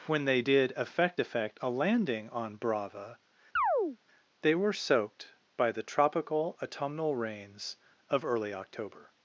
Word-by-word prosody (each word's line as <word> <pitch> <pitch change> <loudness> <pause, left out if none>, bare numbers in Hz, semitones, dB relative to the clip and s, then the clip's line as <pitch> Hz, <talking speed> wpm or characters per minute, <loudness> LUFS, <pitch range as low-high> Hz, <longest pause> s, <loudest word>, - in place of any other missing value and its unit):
When 155 -2 +1
they 130 -2 +5
did 135 +1 +5
effect 175 +9 +1
effect 110 -3 -2
a 130 - -1
landing 130 - +1
on 115 -3 -6
Brava, 105 -3 -4 1.2
they 155 -1 +6
were 200 +5 +2
soaked 105 - +1 0.3
by 120 -2 +3
the 110 - -6
tropical 155 +2 +1
autumnal 150 +1 -3
rains 105 -3 -7 0.3
of - - +1
early 110 -4 -1
October. 95 0 -11
125 Hz, 130 wpm, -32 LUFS, 110-155 Hz, 1.2 s, they